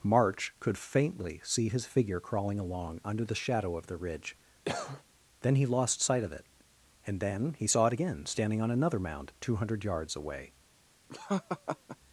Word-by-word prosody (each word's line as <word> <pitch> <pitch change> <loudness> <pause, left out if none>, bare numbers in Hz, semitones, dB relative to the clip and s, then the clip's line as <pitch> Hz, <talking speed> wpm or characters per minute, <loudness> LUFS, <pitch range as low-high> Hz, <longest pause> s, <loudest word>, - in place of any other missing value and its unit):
March - - +5
could - - 0
faintly 150 +7 0
see 115 -2 +2
his 120 0 -1
figure 100 -9 +2
crawling 100 +1 -2
along 90 -3 -6
under 105 +3 -2
the 110 - -2
shadow 105 -8 0
of 80 - -10
the 90 - -6
ridge, 85 -2 -7 1.0
then 130 +2 +5
he 135 0 +6
lost 125 -1 +3
sight 125 -3 +5
of - - -4
it, - - -12 0.6
and 100 -3 -3
then 105 +10 -1
he 110 - -2
saw 115 +2 +7
it 120 - +2
again 165 +6 -2
standing 110 0 +1
on 115 - +2
another 130 +1 +3
mound 75 -6 -6
two 120 -3 0
hundred 110 -1 -2
yards 80 -6 -2
away. - - -8
110 Hz, 170 wpm, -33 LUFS, 95-125 Hz, 1.0 s, saw